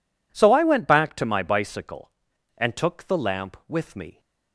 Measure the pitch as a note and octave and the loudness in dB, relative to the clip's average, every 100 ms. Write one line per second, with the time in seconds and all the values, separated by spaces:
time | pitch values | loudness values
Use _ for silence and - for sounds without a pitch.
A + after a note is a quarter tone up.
0 | _ _ _ - G#3 C4+ E4 C#4 C#3 D3+ | _ _ _ 4 6 6 2 0 4 2
1 | D#3 - A#2 G2+ E2+ G#2 G2+ G#2 - C#2 | 2 -4 -2 -2 0 -2 -2 -10 -12 -16
2 | - _ _ _ _ _ A#2+ - E3 - | -18 _ _ _ _ _ -6 -2 -6 -6
3 | - F#3 G#2+ F#2+ F#2+ - _ E3 D#3 G2+ | -6 -4 -4 -6 -8 -14 _ -10 -8 -14
4 | E2 _ _ _ _ | -16 _ _ _ _